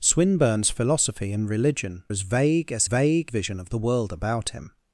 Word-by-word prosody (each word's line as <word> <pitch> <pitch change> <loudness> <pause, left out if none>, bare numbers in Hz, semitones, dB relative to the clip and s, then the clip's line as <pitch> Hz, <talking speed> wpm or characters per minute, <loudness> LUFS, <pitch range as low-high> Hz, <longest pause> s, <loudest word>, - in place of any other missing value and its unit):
Swinburne's 150 - +4
philosophy 120 -6 0
and 105 +1 -3
religion 110 -6 -2
as 100 -2 -3
vague 145 - +1
as 115 -4 +3
vague 145 +5 +2
vision 100 -5 -5
of 90 - -15
the 115 - -4
world 115 -2 -1
about 110 0 -3
him. - - -16
115 Hz, 170 wpm, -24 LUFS, 105-145 Hz, -, Swinburne's